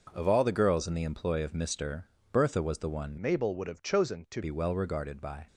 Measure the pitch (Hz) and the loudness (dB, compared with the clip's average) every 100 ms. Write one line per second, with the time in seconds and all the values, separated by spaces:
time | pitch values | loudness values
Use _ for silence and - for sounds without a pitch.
0 | - - 85 113 123 101 104 82 82 85 | -12 -2 4 4 4 4 6 6 2 -2
1 | 80 76 90 80 78 82 80 - 73 71 | -2 -2 0 0 0 -2 -2 -2 -4 -6
2 | - _ _ 120 143 92 80 76 80 76 | -12 _ _ 2 2 2 -2 -2 -4 -4
3 | 73 73 117 170 113 92 87 85 - 202 | -6 -6 -2 0 0 -2 -6 -8 0 2
4 | 156 87 82 120 80 73 85 90 92 80 | 2 -2 -8 -6 -4 -2 0 0 -2 -2
5 | 71 71 71 71 82 | -4 -8 -10 -10 -14